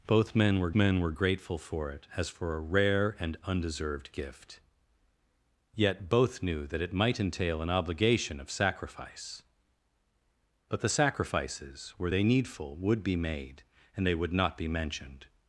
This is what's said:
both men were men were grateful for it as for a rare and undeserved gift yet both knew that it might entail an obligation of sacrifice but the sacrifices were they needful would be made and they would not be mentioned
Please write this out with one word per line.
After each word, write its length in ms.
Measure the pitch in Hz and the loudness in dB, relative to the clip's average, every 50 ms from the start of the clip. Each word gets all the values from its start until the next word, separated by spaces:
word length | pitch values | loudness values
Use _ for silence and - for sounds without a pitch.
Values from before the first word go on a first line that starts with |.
| _ | _
both 280 | - 110 110 107 - - | 4 4 4 4 4 4
men 240 | 113 107 104 98 95 | 4 4 6 4 4
were 120 | 90 85 80 | 2 2 4
men 260 | 107 101 98 92 92 | 4 4 4 4 2
were 120 | 87 82 | 2 0
grateful 460 | 78 78 95 92 95 92 - - 90 | 0 0 2 2 2 0 -4 -8 -8
for 320 | 80 - - 85 80 76 71 | -8 -6 -6 -6 -4 -4 -6
it 180 | 71 73 - _ - | -8 -12 -16 _ -6
as 120 | - 85 - | -6 -6 -6
for 260 | - - 90 85 80 | -6 -6 -4 -4 -4
a 40 | 78 | -4
rare 560 | 78 78 87 98 101 101 98 98 101 104 104 - | -4 0 2 2 4 4 2 2 0 -2 -2 -4
and 180 | 85 82 80 - - | -6 -6 -6 -6 -4
undeserved 680 | 95 92 90 85 82 78 - 80 76 73 71 - - | -2 -2 -2 -2 -2 -4 -4 -4 -4 -4 -6 -10 -10
gift 480 | - 76 71 67 - - - - - - _ _ _ _ _ _ _ _ _ _ _ _ _ _ _ _ _ _ _ _ _ _ _ | -8 -8 -8 -8 -12 -18 -20 -20 -20 -20 _ _ _ _ _ _ _ _ _ _ _ _ _ _ _ _ _ _ _ _ _ _ _
yet 340 | 110 104 98 95 - 92 82 | 2 4 4 4 0 -2 2
both 320 | 117 120 127 117 - - | 4 4 4 4 0 -4
knew 240 | 95 90 82 76 71 | -2 -2 -2 -2 -4
that 160 | 71 - 78 | -4 -4 -4
it 100 | 87 87 | -4 -2
might 280 | 92 90 107 120 120 - | 2 2 2 2 2 0
entail 420 | 101 90 - - 95 85 80 78 | -2 -2 0 0 -2 0 0 -2
an 80 | 80 85 | 0 0
obligation 720 | 90 92 82 87 85 78 107 117 120 107 - - 78 71 | 0 0 0 -2 0 2 4 4 4 2 0 -4 -8 -10
of 100 | 69 - | -10 -12
sacrifice 920 | - - 101 95 90 - 85 78 - - - - - - - - - - _ _ _ _ _ _ _ _ _ _ _ _ _ _ _ _ _ _ _ _ _ _ _ _ _ | -2 0 0 0 0 -2 -12 -12 -12 -14 -16 -14 -14 -16 -16 -16 -16 -18 _ _ _ _ _ _ _ _ _ _ _ _ _ _ _ _ _ _ _ _ _ _ _ _ _
but 120 | _ - 101 | _ -4 -2
the 100 | - 107 | 0 0
sacrifices 1040 | - - 147 139 - - 90 - - 82 69 65 - - 73 69 - - - - - - | 2 4 2 2 2 -2 -4 -2 -2 -2 -2 -4 -10 -12 -14 -16 -16 -16 -18 -18 -8 -4
were 100 | 90 | -2
they 160 | 87 92 95 101 | 0 2 4 4
needful 540 | 110 123 135 123 - - - 78 69 71 | 4 4 4 2 -2 -8 -10 -10 -10 -8
would 260 | 80 92 101 117 113 90 | -4 0 0 0 2 0
be 140 | 98 92 | -2 0
made 460 | 87 82 80 78 71 67 65 67 - _ _ _ _ _ _ _ | 0 0 -2 -4 -6 -8 -12 -16 -20 _ _ _ _ _ _ _
and 120 | 101 95 | 0 2
they 80 | 90 87 | 2 2
would 180 | 82 87 82 | 2 0 0
not 240 | 87 92 92 87 - | 2 0 0 0 -2
be 120 | - 82 | -4 -4
mentioned 580 | 80 80 82 80 76 - - 71 67 67 67 - _ _ _ _ | -4 -2 -2 -4 -4 -6 -10 -12 -14 -18 -18 -20 _ _ _ _